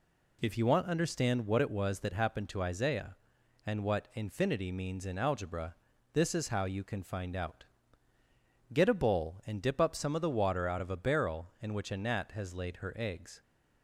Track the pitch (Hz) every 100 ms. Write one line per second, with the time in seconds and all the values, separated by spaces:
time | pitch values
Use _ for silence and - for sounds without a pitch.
0 | _ _ _ _ 113 117 113 160 185 165
1 | 170 - 123 123 107 113 143 104 98 98
2 | 104 95 113 - 101 101 90 87 135 117
3 | 98 - _ _ _ _ - 107 101 104
4 | - - 104 - 196 117 92 92 92 95
5 | 95 90 135 139 87 82 82 - _ _
6 | _ 147 170 170 - 110 95 95 98 101
7 | 90 95 90 90 85 - - _ _ _
8 | _ _ _ _ _ _ _ 120 190 202
9 | 123 92 78 95 - 104 123 135 165 -
10 | 147 160 165 117 98 90 87 90 92 92
11 | 127 151 101 80 85 _ 107 104 - 98
12 | 110 110 - 107 95 92 90 85 95 -
13 | 113 85 87 - _ _ _ _